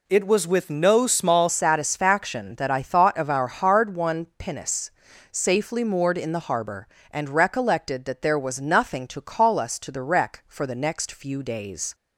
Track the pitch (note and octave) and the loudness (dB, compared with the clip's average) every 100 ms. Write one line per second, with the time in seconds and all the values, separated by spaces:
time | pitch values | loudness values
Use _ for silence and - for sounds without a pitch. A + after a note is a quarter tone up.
0 | _ G3 G3 G#3+ E3+ F#3 - D3 F3 A3+ | _ 0 4 0 2 -2 0 2 4 4
1 | B3+ - F3+ E3+ E3+ - E3+ D#3 D3 - | 4 0 2 4 2 2 2 2 0 0
2 | F#3+ G3+ - A#2+ G2 A#2 C3+ C3+ C3+ F3+ | 2 2 0 -10 -12 -6 -2 -2 0 4
3 | F#3+ F3+ D3 C#3 B2+ - F#3+ G3+ A3 F3 | 4 4 -2 -2 -2 0 4 4 2 -2
4 | E3 D#3+ E3+ _ - C#3 - - - _ | -2 -2 -6 _ -10 -8 -6 -8 -8 _
5 | _ - _ - - F#3+ - A#3 A#3 F3+ | _ -20 _ -4 2 0 0 -4 -2 0
6 | F3 F3 D#3 E3 - B2 A2 G2+ - _ | 0 0 -4 -4 -2 -4 -4 -10 -14 _
7 | _ D3 C#3+ D3 F#3 - B3 E3 - C3 | _ -8 -2 2 4 2 0 0 -2 -6
8 | C3 B2+ D#3 D3+ C3 B2+ C#3 F#3+ B3 C3 | -6 -4 0 0 -2 -6 2 2 2 -8
9 | B2+ - - - A3+ F#3 A#2 - - C3+ | -10 -12 -12 2 2 2 -4 -8 -10 -10
10 | C3 F3 A2+ - _ - C#3 B2 D3 E3 | 0 0 0 -6 _ -8 -6 -2 -4 -4
11 | - - C#3 C3+ B2+ A2+ G2+ E2+ - - | -10 -10 -8 -6 -6 -6 -8 -10 -10 -12
12 | _ | _